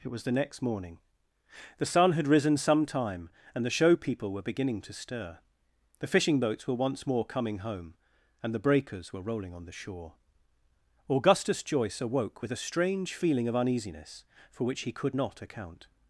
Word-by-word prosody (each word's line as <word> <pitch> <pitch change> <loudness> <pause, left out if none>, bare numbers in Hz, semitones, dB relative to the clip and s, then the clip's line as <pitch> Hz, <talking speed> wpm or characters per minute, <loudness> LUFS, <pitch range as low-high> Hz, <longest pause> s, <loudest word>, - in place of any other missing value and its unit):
It 130 - -8
was 115 -3 -8
the 130 - -3
next 140 +3 -1
morning. 100 -9 -5 0.8
The - - -1
sun 180 +1 +6
had 160 -2 0
risen 150 0 +6
some 150 +2 +4
time, 105 - -5 0.2
and 120 -1 -3
the 125 - 0
show 165 +2 +8
people 115 - -5
were 100 - -6
beginning 120 -1 -3
to - - -15
stir; - - -9 0.6
the - - -7
fishing 170 -7 +5
boats 110 -4 -2
were 130 -2 -2
once 135 +1 -2
more 125 -5 0
coming 110 -3 -4
home, 95 -6 -9 0.5
and 115 - -4
the 115 +4 -5
breakers 135 -10 +1
were 95 - -9
rolling 100 -3 -6
on 85 -1 -14
the 90 - -13
shore. 85 -6 -12 0.9
Augustus 185 +7 +4
Joyce 120 - -2
awoke 120 -3 -3
with 120 +1 -6
a - - -5
strange 185 +1 -1
feeling 135 -9 +1
of 120 - -1
uneasiness, 110 -12 -3 0.3
for - - -6
which 125 +2 -2
he 120 - -6
could 135 -2 -3
not 130 -6 -3
account. 95 -5 -14
125 Hz, 185 wpm, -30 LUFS, 105-140 Hz, 0.9 s, show